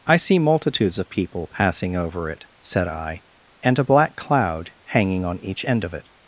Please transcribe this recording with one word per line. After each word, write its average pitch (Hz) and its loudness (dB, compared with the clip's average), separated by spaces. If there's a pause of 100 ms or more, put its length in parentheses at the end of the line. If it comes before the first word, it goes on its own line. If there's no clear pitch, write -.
'I 160 4
see 185 4
multitudes 151 2
of 92 -4
people 87 -4
passing 90 0
over 85 -4
it,' - -12 (140)
said - 0
I, 80 -10 (400)
'and 127 4
a 143 0
black 139 2
cloud 85 -2 (120)
hanging 95 0
on 90 -4
each - -8
end 117 0
of 85 -8
it.' - -12 (180)